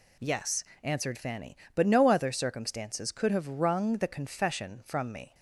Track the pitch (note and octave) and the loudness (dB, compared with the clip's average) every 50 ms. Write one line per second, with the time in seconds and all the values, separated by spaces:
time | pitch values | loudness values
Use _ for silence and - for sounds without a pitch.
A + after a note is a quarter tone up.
0 | _ _ _ _ B2 C#3+ C#3+ A2 - - - - - - - _ - C3+ D3+ C3+ | _ _ _ _ -2 -2 -2 -2 -2 -4 -4 -4 -6 -8 -20 _ -4 -2 -2 -2
1 | - C3+ B2 - - B2+ A#2 G#2+ D#2 A#1+ - _ - - _ - E3+ G3+ G#3+ B3 | -2 -4 -6 -6 -6 -6 -6 -6 -8 -12 -16 _ -20 -2 _ 4 4 6 8 8
2 | C#4 C4 G#3+ E3+ C#3 C3 B2+ - C#3 B2+ - A#2 A2+ - - A#2 G#2+ G#2+ - - | 8 8 6 6 2 -2 -2 -2 -2 -2 -4 -4 -8 -6 -6 -8 -8 -8 -8 -6
3 | G#2+ - - - - G#3+ G3+ F#3+ D3+ C#3+ C3+ C#3 E3 E3+ E3+ F#3 G3+ A3 A3+ G#3 | -6 -8 -4 -2 0 0 0 0 -2 -4 -2 0 2 2 2 2 0 0 0 0
4 | G3 E3+ - D3+ C#3 - - - G3+ F3 - - G#2 F#2 G2+ A#2+ - - - D3 | -2 -4 -2 -6 -8 -8 -4 -2 -2 -2 -2 -4 -8 -8 -10 -14 -10 -4 -4 -4
5 | B2+ A#2+ G#2+ D2 B1 - _ _ | -4 -4 -6 -10 -12 -14 _ _